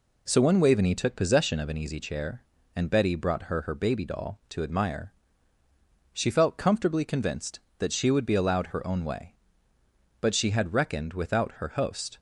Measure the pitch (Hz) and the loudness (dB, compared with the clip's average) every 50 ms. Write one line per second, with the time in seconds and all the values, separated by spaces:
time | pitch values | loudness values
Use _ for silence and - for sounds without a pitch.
0 | _ _ _ _ _ - - 131 123 156 190 196 160 135 135 104 95 90 90 - | _ _ _ _ _ 2 2 4 6 6 6 6 6 6 6 6 4 2 2 2
1 | - 123 - - 98 85 113 151 160 - 82 78 76 73 78 78 78 - 80 76 | -2 -4 -2 -2 2 4 4 4 4 2 -4 -4 -4 -4 -4 -4 -4 -6 -8 -10
2 | - - 78 73 73 80 120 - _ _ _ _ _ _ _ 90 87 80 - 107 | -8 -6 -6 -4 -4 -6 -8 -10 _ _ _ _ _ _ _ -4 -2 2 2 2
3 | 101 92 87 80 80 90 80 - - - 90 80 - - 78 71 98 110 131 107 | 4 2 0 0 0 -2 -2 -2 -4 -4 -4 -4 -2 -4 -4 -2 0 0 0 -2
4 | 85 71 - - - - - _ _ _ - - 80 73 80 92 107 92 73 - | -4 -6 -6 -6 -6 -8 -10 _ _ _ -6 -6 -6 -2 0 0 0 -2 -2 -8
5 | - - _ _ _ _ _ _ _ _ _ _ _ _ _ _ _ _ _ _ | -10 -14 _ _ _ _ _ _ _ _ _ _ _ _ _ _ _ _ _ _
6 | _ _ _ - - 120 - 160 160 151 - - - 185 208 220 - 175 156 160 | _ _ _ -2 -2 0 4 4 2 2 2 0 2 2 2 4 2 0 0 0
7 | 151 - - 139 104 87 65 67 - - - - _ _ _ _ 98 - - - | -2 -2 -2 -2 -2 -2 -4 -4 -8 -12 -14 -14 _ _ _ _ -4 -4 -2 0
8 | - 127 135 143 123 107 107 98 92 92 92 92 85 - - 85 - 90 92 90 | 2 2 2 2 2 2 2 2 4 2 2 0 -2 -2 -6 -6 -4 -2 -2 -2
9 | 82 76 65 - - 90 _ _ _ _ _ _ _ _ _ _ _ _ _ _ | -2 -2 -6 -6 -10 -16 _ _ _ _ _ _ _ _ _ _ _ _ _ _
10 | _ _ _ _ - 113 104 - - 104 104 113 104 82 90 123 156 - - 76 | _ _ _ _ -2 0 0 2 0 0 0 0 -2 0 0 -2 -2 0 -4 -6
11 | 78 82 90 90 87 - - 113 107 - - - 82 - - - - - - - | -6 -6 -4 -6 -4 -2 0 -2 -2 -2 -6 -10 -10 -6 -4 -4 -4 -4 -4 -10
12 | - - - - | -12 -12 -12 -16